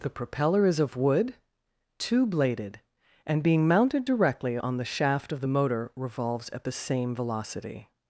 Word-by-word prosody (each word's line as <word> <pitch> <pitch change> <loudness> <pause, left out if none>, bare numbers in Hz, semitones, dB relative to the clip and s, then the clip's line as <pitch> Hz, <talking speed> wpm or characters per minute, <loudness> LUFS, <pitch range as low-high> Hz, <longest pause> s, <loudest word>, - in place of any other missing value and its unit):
The 140 - -4
propeller 150 +11 +1
is 175 -4 +3
of 135 -5 0
wood, 140 - +2 0.6
two 250 +2 +2
bladed, 120 - -1 0.4
and 155 0 -1
being 160 -1 +4
mounted 250 - +4
directly 135 - +1
on 125 +1 -3
the 125 - -4
shaft 140 +5 -1
of 145 - -6
the 135 - -3
motor, 135 -4 0
revolves 120 -2 -5
at 125 - -11
the 130 - -3
same 125 -2 -3
velocity. 115 -3 -7
135 Hz, 165 wpm, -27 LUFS, 125-160 Hz, 0.6 s, being